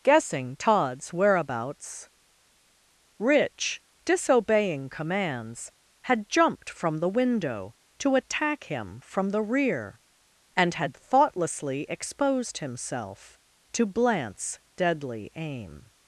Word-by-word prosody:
Guessing 160 Hz, -, +4 dB
Todd's 160 Hz, -, +2 dB
whereabouts, 155 Hz, -, 0 dB, 1.1 s
Rich, 280 Hz, +7 st, +2 dB, 0.2 s
disobeying 215 Hz, -, +3 dB
commands, 155 Hz, -, -4 dB, 0.3 s
had 235 Hz, -5 st, +1 dB
jumped 330 Hz, +6 st, +3 dB
from 165 Hz, -2 st, -2 dB
the 175 Hz, +2 st, 0 dB
window 190 Hz, -, -1 dB, 0.2 s
to 275 Hz, -1 st, +2 dB
attack 300 Hz, +3 st, 0 dB
him 120 Hz, -, -8 dB
from 195 Hz, +6 st, -2 dB
the 215 Hz, +1 st, +1 dB
rear, 255 Hz, +3 st, -1 dB, 0.6 s
and 175 Hz, -2 st, +4 dB
had -, -, -3 dB
thoughtlessly 165 Hz, -, +1 dB
exposed 255 Hz, +8 st, -2 dB
himself 120 Hz, -7 st, -8 dB, 0.3 s
to 235 Hz, -, +3 dB
Blant's 195 Hz, -, -1 dB, 0.2 s
deadly 145 Hz, -, -2 dB
aim. 120 Hz, -, -10 dB
175 Hz, 95 wpm, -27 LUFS, -, 1.1 s, Guessing